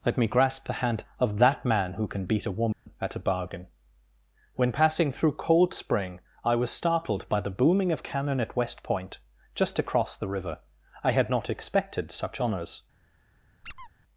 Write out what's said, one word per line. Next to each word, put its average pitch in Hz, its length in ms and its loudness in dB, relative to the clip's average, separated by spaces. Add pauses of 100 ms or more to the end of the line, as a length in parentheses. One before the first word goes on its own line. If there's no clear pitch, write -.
Let 123 120 2
me 120 80 4
grasp 127 400 2
the - 160 -4
hand 117 220 0 (160)
of 104 180 0
that 123 260 4
man 101 300 0
who 107 140 -2
can 95 180 -4
beat 107 220 0
a 104 60 -2
woman 110 480 -2
at 98 160 -4
a 95 80 -6
bargain! 90 420 -2 (880)
When 127 160 2
passing 151 400 2
through 151 220 2
Cold 175 420 2
Spring, 95 460 -2 (240)
I 120 100 4
was 120 160 0
startled - 580 -2
by 104 120 0
the 98 100 -4
booming 180 400 4
of - 140 -4
cannon 139 340 -2
at - 180 -2
West - 280 -2
Point, 95 340 -4 (360)
just - 220 0
across - 400 0
the 98 120 -4
river. 90 320 -4 (420)
I 135 80 2
had 123 180 2
not 123 220 -2
expected - 600 -2
such - 260 -6
honors. 104 440 -2 (1300)